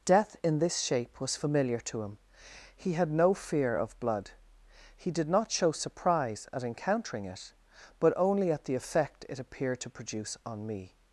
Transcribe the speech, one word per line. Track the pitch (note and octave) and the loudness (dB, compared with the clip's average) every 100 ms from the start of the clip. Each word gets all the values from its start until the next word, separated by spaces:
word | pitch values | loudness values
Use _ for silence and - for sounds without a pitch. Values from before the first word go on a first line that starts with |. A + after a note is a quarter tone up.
Death | - F#3 G#3+ - | 6 4 4 -2
in | E3+ D3+ | 0 2
this | D#3+ - | 2 0
shape | - C3 A#2+ - | 0 -2 -2 -8
was | C3 | -6
familiar | - D3 D3 C3 A#2 | -2 0 2 2 -2
to | - A#2 | -4 -6
him. | G#2 G#2 _ - - - - | -8 -10 _ -20 -20 -20 -20
He | - F#3+ | -8 -4
had | E3 E3+ | 0 2
no | D#3 F3 | 4 4
fear | G3 - D#3 B2+ E2+ | 4 0 0 2 0
of | A2 - | -2 -2
blood. | A#2+ G#2+ G2 - - - - - - - | -2 -2 -4 -20 -20 -20 -20 -20 -20 -8
He | F3+ | -4
did | E3 D3+ | -2 2
not | F#3+ A3+ | 0 0
show | - E3+ | 0 0
surprise | - - - F3+ E3 B2+ G#2 - | 0 -8 -2 2 2 0 -4 -8
at | B2+ | -6
encountering | A#2+ A#2 - A3 G#3+ A2+ | -6 -4 -2 -2 -2 -8
it, | G2 F#2 - _ _ - - _ | -8 -12 -16 _ _ -20 -20 _
but | E3 - | 2 4
only | F#3+ G3+ F#3 | 2 2 0
at | D3+ | 0
the | - | -2
effect | B2+ - E3+ C#3+ _ - | -4 0 0 0 _ -12
it | C3 | -12
appeared | B2+ - C3 B2+ | -12 -4 -4 -4
to | B2+ | -8
produce | - A2+ G#2+ G#2+ - | -12 -8 -8 -8 -10
on | - G#2+ | -10 -8
me. | A2 G#2 F#2 _ _ | -6 -8 -10 _ _